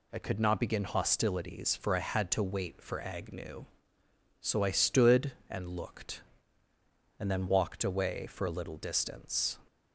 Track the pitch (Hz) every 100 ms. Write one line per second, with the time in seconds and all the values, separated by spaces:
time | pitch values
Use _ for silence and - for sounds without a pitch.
0 | _ 113 - 104 110 107 113 107 98 95
1 | - - 107 92 - 101 104 - 104 90
2 | - 110 98 - 95 98 90 - - 90
3 | - 87 - - - 71 - _ _ _
4 | _ _ _ _ - 107 98 - - 135
5 | 120 127 135 - - 95 90 87 80 -
6 | - - - - _ _ _ _ _ _
7 | _ _ 101 95 95 95 87 - 104 95
8 | 92 90 101 - 92 85 82 78 87 -
9 | - - 64 - - - - _ _